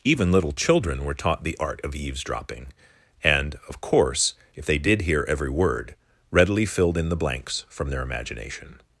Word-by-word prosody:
Even 95 - +4
little 90 -5 +4
children 75 - +1
were 70 - -3
taught 75 - -2
the - - -4
art - - -4
of 70 - -7
eavesdropping, 70 -2 -7 0.6
and, 75 -1 +4
of - - -14
course, - - +3 0.2
if - - -14
they 75 - +2
did 105 +7 +3
hear 75 -4 +1
every 70 -2 -1
word, 90 +7 -1 0.4
readily 100 +5 +5
filled 90 -3 +1
in 80 -1 -1
the 85 - 0
blanks 70 -5 -3
from 70 - -6
their 70 -1 -4
imagination. 65 0 -9
75 Hz, 175 wpm, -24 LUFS, 70-90 Hz, 0.6 s, readily